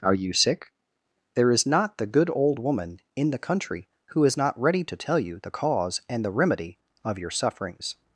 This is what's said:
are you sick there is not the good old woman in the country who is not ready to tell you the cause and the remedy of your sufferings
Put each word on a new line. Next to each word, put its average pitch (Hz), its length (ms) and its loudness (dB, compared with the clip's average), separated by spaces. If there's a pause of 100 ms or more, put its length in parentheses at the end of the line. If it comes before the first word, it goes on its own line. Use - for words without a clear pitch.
are 95 100 4
you 95 200 0
sick - 340 2 (680)
there 123 160 6
is 117 140 2
not 180 320 0
the 113 80 -2
good 143 240 2
old 139 300 0
woman 95 400 -4 (160)
in 147 160 0
the 131 60 -4
country 120 500 -4 (220)
who 156 160 2
is 135 100 4
not 139 240 0
ready 170 240 2
to - 120 -8
tell 156 240 -2
you 87 220 -6
the - 100 -12
cause 101 580 -2
and 117 160 -2
the 98 60 -2
remedy 101 480 0 (260)
of 107 120 -2
your 87 120 -8
sufferings - 680 -6 (200)